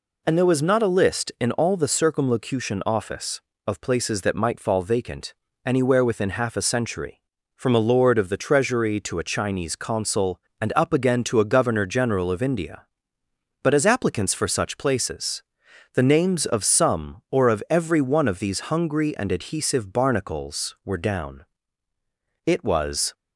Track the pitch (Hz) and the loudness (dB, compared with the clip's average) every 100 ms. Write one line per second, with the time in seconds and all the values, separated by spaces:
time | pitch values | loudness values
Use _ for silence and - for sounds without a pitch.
0 | _ _ - 165 180 156 160 214 208 185 | _ _ 0 4 4 4 2 2 2 4
1 | 117 - - - 120 - 165 196 143 - | 4 2 -8 -2 -2 2 0 2 0 2
2 | 160 151 131 117 - 131 - 98 - 110 | 2 2 0 0 -2 -6 -4 -4 0 -2
3 | - - - - _ _ - 98 - 127 | -4 -10 -8 -10 _ _ -8 -6 -2 -2
4 | - 104 92 - 113 - - 95 90 120 | 0 -2 -2 0 -4 -2 0 0 0 -2
5 | - 71 - _ _ _ 131 131 127 131 | -2 -12 -14 _ _ _ -2 0 4 4
6 | 123 110 101 92 117 101 - 120 117 - | 2 0 -4 -2 -4 -2 -2 -2 -4 -6
7 | 73 _ _ _ _ _ 135 117 110 127 | -10 _ _ _ _ _ 2 2 4 4
8 | 127 113 92 98 - 143 120 123 110 104 | 4 4 0 -4 0 2 2 0 0 -2
9 | - 87 - - 104 95 80 - - 113 | -4 -6 -4 -4 -2 -2 -4 -8 -4 -4
10 | 104 110 95 90 _ _ 110 - 165 147 | -2 0 -2 -4 _ _ -2 -2 0 0
11 | 123 123 113 117 104 131 123 110 95 127 | 2 0 0 0 2 2 2 0 0 0
12 | 123 98 90 90 131 120 76 - _ _ | 0 0 -2 -2 -2 -4 -8 -12 _ _
13 | _ _ _ _ _ _ - 143 185 247 | _ _ _ _ _ _ 2 4 4 2
14 | - - 95 - 104 - 85 - 143 131 | 0 -2 -4 -2 -2 -2 -4 -4 -2 -2
15 | - - - - _ _ _ - _ - | -4 -6 -8 -8 _ _ _ -20 _ 2
16 | 127 151 185 175 - 110 - - 160 90 | 4 4 2 -2 -2 -2 0 2 2 0
17 | 76 73 _ 135 123 107 - 165 160 165 | -4 -14 _ 2 4 2 0 0 2 0
18 | 127 151 131 87 101 95 - 160 170 151 | 2 2 2 0 -4 -4 -4 -2 0 0
19 | 151 - 98 90 - 156 - 135 98 120 | -2 -2 -2 -4 -4 -6 -2 -2 -2 0
20 | 131 110 - 78 69 - - - - 92 | 2 0 -2 -8 -6 -8 -8 -10 -6 -4
21 | 104 95 71 69 - _ _ _ _ _ | -2 -4 -6 -14 -20 _ _ _ _ _
22 | _ _ _ _ - 175 110 82 73 73 | _ _ _ _ -2 -2 0 0 0 -4
23 | - - _ | -6 -8 _